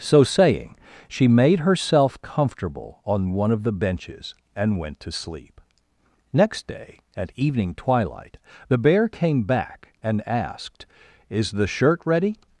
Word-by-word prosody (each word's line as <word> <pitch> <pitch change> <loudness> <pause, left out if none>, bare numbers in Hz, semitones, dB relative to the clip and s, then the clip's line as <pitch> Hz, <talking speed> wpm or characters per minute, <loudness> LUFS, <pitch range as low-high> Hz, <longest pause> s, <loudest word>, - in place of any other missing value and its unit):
So 150 -2 +7
saying, - - +2 0.3
she 130 - +2
made 130 +11 +6
herself 155 -6 +3
comfortable 145 -6 -5
on 95 -3 -1
one 105 +3 0
of 115 -2 0
the 115 - -1
benches, 90 -3 -5 0.2
and 100 -1 -1
went 75 -3 -10
to - - -11
sleep. - - -10 0.7
Next - - +2
day, - - -15
at - - -7
evening 125 - -2
twilight, 125 -6 -2 0.3
the 130 - +2
bear 185 - +4
came 160 - -1
back, 95 - -4
and 110 -1 -3
asked: 120 0 -6 0.4
"Is 105 -1 -2
the 105 0 -1
shirt 150 - +2
ready?" 175 +6 0
120 Hz, 145 wpm, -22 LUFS, 105-150 Hz, 0.7 s, So